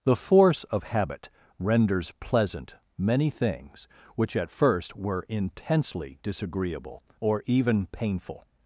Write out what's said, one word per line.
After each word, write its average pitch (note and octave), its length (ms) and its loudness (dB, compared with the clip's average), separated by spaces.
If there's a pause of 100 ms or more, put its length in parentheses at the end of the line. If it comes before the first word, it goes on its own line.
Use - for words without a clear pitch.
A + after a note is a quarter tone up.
The C3 120 4
force F#3+ 500 4
of - 200 -4
habit F2+ 440 -4 (300)
renders G2 600 2
pleasant G2 560 -2 (220)
many B2 320 0
things D2+ 580 -6 (280)
which A2+ 200 -2
at F2+ 140 -2
first A#2 460 0
were F#2+ 340 -4
intensely G2 960 -4
disagreeable F2+ 800 -6 (160)
or G#2+ 280 -2
even A#2+ 400 2
painful. - 580 -6 (200)